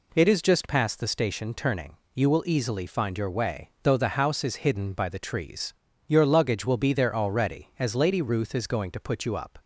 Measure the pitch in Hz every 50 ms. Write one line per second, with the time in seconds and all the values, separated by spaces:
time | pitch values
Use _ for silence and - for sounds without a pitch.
0 | _ _ - 165 165 190 220 170 - 190 180 165 - - - 139 117 107 - -
1 | 120 110 - - 120 101 - - 110 110 117 - - 139 107 87 76 71 - _
2 | _ _ _ 127 135 143 147 165 - 170 165 147 117 120 110 98 90 85 - 131
3 | 107 98 92 98 104 95 90 107 117 95 73 64 - _ _ _ _ 143 135 120
4 | 123 101 - 135 139 151 147 - - 127 - - - 147 123 101 98 98 92 -
5 | 98 87 85 95 - - - 104 78 - - - - - _ _ _ _ _ _
6 | _ - 147 156 156 139 147 165 156 - 117 101 - 123 127 107 131 135 135 139
7 | 127 117 104 113 104 101 98 117 110 92 69 - - _ _ - 131 113 101 123
8 | 147 175 196 185 147 113 117 113 110 - - 127 110 - - 110 101 90 - -
9 | _ - 123 - - 127 104 85 65 - _ - _